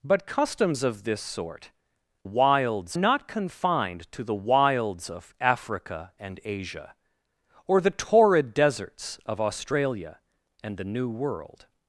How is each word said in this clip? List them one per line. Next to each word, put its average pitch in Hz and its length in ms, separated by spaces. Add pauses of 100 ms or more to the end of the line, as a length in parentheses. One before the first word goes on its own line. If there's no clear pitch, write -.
But 190 220
customs 190 560
of 113 220
this 107 180
sort - 500 (500)
wilds 117 760
not 220 320
confined 151 840
to 120 120
the 110 100
wilds 113 760
of - 320
Africa 101 800
and 95 260
Asia 95 520 (720)
or 190 120
the 185 120
torrid 190 600
deserts - 760
of 107 140
Australia 110 800 (460)
and 104 120
the 95 80
New 120 240
World. 113 600 (200)